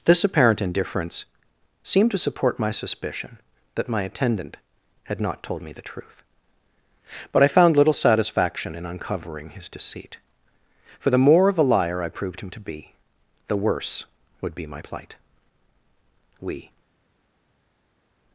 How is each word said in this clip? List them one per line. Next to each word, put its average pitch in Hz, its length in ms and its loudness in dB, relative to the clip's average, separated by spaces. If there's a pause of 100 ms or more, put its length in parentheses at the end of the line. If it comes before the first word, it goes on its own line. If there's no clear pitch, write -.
This - 180 6
apparent 123 400 4
indifference 90 600 -4 (580)
seemed 214 280 2
to 202 60 -4
support - 420 -2
my 107 120 0
suspicion - 680 -8 (360)
that - 140 -4
my 110 120 0
attendant 98 560 -4 (460)
had 101 180 -6
not 95 220 -4
told 85 180 -6
me 78 120 -12
the - 80 -16
truth; - 420 -16 (1080)
but 135 120 4
I 143 40 6
found 170 300 4
little 143 160 6
satisfaction 104 800 0
in 85 140 -10
uncovering 85 640 -10
his 92 180 -14
deceit, - 480 -10 (840)
for 135 120 2
the 127 80 4
more 160 300 8
of 185 100 0
a 156 40 4
liar 90 380 2
I 85 80 -4
proved 92 320 -8
him 95 80 -12
to - 100 -14
be, 80 360 -12 (520)
the 107 80 0
worse 98 500 -2 (360)
would 82 140 -6
be 85 100 -8
my 73 160 -12
plight. - 380 -12 (1200)
We 85 340 -10 (1600)